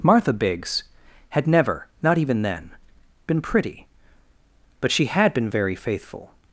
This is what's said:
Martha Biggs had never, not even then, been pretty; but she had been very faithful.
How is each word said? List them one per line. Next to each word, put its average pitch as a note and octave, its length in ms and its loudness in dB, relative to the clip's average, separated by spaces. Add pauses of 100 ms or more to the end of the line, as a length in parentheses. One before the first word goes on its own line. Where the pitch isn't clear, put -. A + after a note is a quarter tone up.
Martha F#3 300 4
Biggs G2 500 -4 (460)
had D3 180 0
never, C#3+ 400 2 (140)
not E3+ 160 2
even C3+ 240 0
then, E2+ 300 -4 (560)
been D#3+ 140 0
pretty; - 460 -2 (920)
but C3 120 0
she - 140 0
had F#3+ 280 2
been A#2 160 -2
very G2+ 280 -2
faithful. - 580 -8 (200)